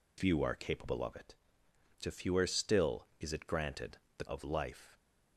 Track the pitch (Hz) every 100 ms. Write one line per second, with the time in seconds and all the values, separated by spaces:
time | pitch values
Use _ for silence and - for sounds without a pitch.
0 | _ - 95 78 64 60 - 76 - 60
1 | 58 - - - _ _ _ _ _ _
2 | - - 95 90 90 - - 104 78 55
3 | - _ 80 76 - 82 73 69 - -
4 | _ - - 71 71 78 67 - - -
5 | _ _ _